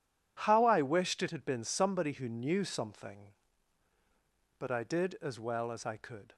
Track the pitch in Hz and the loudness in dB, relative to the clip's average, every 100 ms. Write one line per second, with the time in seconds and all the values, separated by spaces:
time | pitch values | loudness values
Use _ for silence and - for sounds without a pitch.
0 | _ _ _ - - 214 233 196 135 170 | _ _ _ -2 4 6 8 6 4 2
1 | 180 - 180 156 - 123 110 - 196 180 | 2 -2 -4 -4 -4 -4 -4 0 2 2
2 | 151 139 127 117 127 190 175 - 110 - | -2 -4 -6 -4 0 0 0 -4 -6 -8
3 | 113 104 101 _ _ _ _ _ _ _ | -16 -16 -20 _ _ _ _ _ _ _
4 | _ _ _ _ _ _ 131 120 113 170 | _ _ _ _ _ _ -2 -2 0 0
5 | 185 - 151 110 113 117 117 113 113 110 | 0 -4 -8 -6 -4 -2 -4 -6 -8 -10
6 | - 113 - | -12 -16 -16